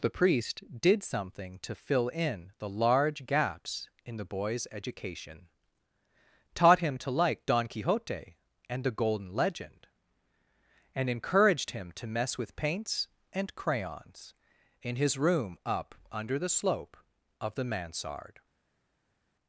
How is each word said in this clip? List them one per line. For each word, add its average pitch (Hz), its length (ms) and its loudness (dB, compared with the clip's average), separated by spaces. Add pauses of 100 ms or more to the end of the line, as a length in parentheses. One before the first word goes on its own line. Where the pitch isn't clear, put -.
The 120 80 0
priest - 540 2 (180)
did 196 220 6
something 92 560 -6
to - 160 -6
fill 127 320 2
in 123 500 -2
the 104 120 -6
large 123 580 2
gaps 127 600 -2 (160)
in 117 140 -8
the 104 80 -4
boy's 104 460 -2
education, 87 760 -10 (1080)
taught 175 240 8
him 143 180 -2
to - 140 -4
like 147 340 2
"Don 117 220 4
Quixote" 110 680 -4 (320)
and 127 160 -6
"The 131 60 2
Golden 107 420 0
Legend," 131 540 -4 (1080)
and 131 120 0
encouraged 175 600 2
him 92 220 -8
to - 160 -10
mess 117 280 -2
with - 200 -6
paints 170 540 -4 (240)
and 190 220 -4
crayons 92 760 -4 (480)
in 123 140 -4
his 135 220 2
room 135 480 2
up 101 300 -2 (140)
under 110 280 -4
the 175 120 -4
slope 143 460 0 (460)
of 107 140 -4
the 131 100 -2
mansard. 87 720 -6 (1080)